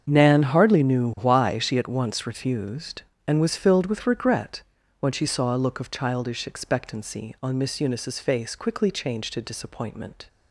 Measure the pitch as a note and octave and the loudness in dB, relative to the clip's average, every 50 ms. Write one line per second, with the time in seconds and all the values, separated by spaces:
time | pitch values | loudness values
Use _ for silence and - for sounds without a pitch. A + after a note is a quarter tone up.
0 | _ - D3 D3 D3 D3 D3 D3 D3 C3 C3+ E3 G3+ A3 G#3+ D#3+ C#3 C3 C3 B2+ | _ 4 6 6 8 8 8 6 4 4 6 6 6 8 6 6 6 4 4 2
1 | A#2+ A#2+ A2+ - - B2+ B2 C3 B2 G2 D#2 A2+ - - C#3 B2 - - B2 C3 | 2 0 -2 0 2 4 4 4 4 2 -2 -2 -2 0 0 0 0 0 -2 -2
2 | B2+ A2 - - - A#2 A2+ - - C3 B2+ A2 G2 G2+ G#2+ D#3+ - - - - | -2 -2 -4 -6 -8 -8 -10 -6 -4 -4 -4 -2 -4 -6 -8 -10 -12 -12 -16 -16
3 | _ _ _ _ _ - D3+ D#3 D#3+ E3 - - - G3 F#3 F#3 F3+ F#3+ G#3+ - | _ _ _ _ _ 0 2 2 2 0 -2 2 4 4 4 4 2 0 -4 -2
4 | - B3 A#3+ - - B3+ A3 A#2+ - - - - _ _ _ _ _ _ _ _ | 0 -2 -2 0 2 0 0 0 -2 -8 -14 -18 _ _ _ _ _ _ _ _
5 | - C#3 B2+ - D3+ - - - B2+ B2 B2 B2+ C3 B2+ - - B2+ - - - | -2 -2 -2 -2 -4 -4 -2 -2 0 0 0 0 0 -2 -2 -4 -10 -10 -8 -4
6 | C3+ B2 B2+ B2 A#2+ B2 A#2 - - - _ - - _ C3+ B2 - - - G#2+ | -4 -2 -2 -2 -4 -4 -6 -8 -10 -10 _ -14 -4 _ -4 -4 -4 -8 -12 -10
7 | G#2+ - - A2 A2 A2+ - _ - C3 C3 C3 C3+ C3 - - D3+ C3 B2 A#2 | -10 -10 -10 -10 -10 -12 -12 _ -6 -4 -2 -2 -2 -4 -4 -4 -2 -2 -2 -4
8 | - C3 - - - - C3+ A#2 A2+ - - _ - A#3 A3 - A3 G3 - - | -6 -8 -10 -4 -2 -2 -2 -2 -4 -8 -12 _ -6 -6 -2 0 -2 -2 -2 -4
9 | - C#3 A#2 A2+ G#2+ - - A#2+ A2+ - A#2 - - - - - A#2+ G#2 - G#2+ | -6 -4 -6 -4 -6 -6 -8 -8 -8 -8 -10 -12 -12 -14 -10 -10 -10 -8 -8 -10
10 | - G#2+ - _ - _ _ _ _ _ | -12 -12 -14 _ -20 _ _ _ _ _